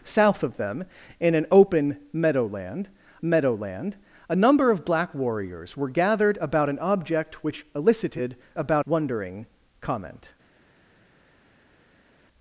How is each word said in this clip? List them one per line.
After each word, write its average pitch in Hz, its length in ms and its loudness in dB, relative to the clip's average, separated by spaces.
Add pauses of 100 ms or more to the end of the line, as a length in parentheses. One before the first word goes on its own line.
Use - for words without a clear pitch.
South 208 400 2
of 127 140 -6
them 113 280 -6 (340)
in 170 160 2
an 156 160 2
open 175 460 6 (160)
meadowland 131 760 -2 (320)
meadowland 131 760 -2 (320)
a 165 60 -2
number 254 360 4
of 170 120 -2
black 170 320 -2
warriors 101 640 -6
were 139 100 -4
gathered 202 540 2
about 151 280 0
an 139 100 -4
object 165 680 -2
which - 280 -6
elicited 147 640 0 (220)
about 151 280 0
wondering 110 600 -4 (340)
comment. - 520 -8 (2000)